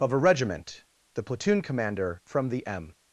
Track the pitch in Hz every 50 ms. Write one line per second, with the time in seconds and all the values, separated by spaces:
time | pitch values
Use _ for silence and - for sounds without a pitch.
0 | 135 123 131 135 143 185 180 131 127 104 87 - - - - - - _ _ _
1 | _ _ _ - 104 - 127 110 - 202 208 202 175 - 135 123 113 104 104 95
2 | 95 90 85 87 _ - - 143 131 127 120 127 - 110 101 85 82 78 - _
3 | _ _